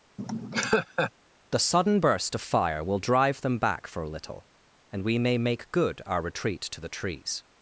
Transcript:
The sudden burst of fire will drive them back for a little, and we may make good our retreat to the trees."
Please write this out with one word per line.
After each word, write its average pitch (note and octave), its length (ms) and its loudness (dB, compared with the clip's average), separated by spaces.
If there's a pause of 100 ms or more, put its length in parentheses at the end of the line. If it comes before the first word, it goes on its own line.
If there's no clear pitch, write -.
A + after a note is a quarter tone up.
(1500)
The A#2+ 80 2
sudden F#3 400 4
burst B2+ 380 2
of A2 60 -4
fire D#2+ 420 0
will G2 160 0
drive C3 420 2
them B2 160 2
back A2 300 0
for - 160 -8
a D#2 80 -4
little, - 380 -10 (460)
and G2 100 -4
we A2+ 160 2
may B2 200 2
make A#2+ 340 -2
good A#2+ 340 2
our F2+ 160 0
retreat E2+ 380 -4
to - 200 -10
the D#2+ 80 -8
trees." - 540 -6 (180)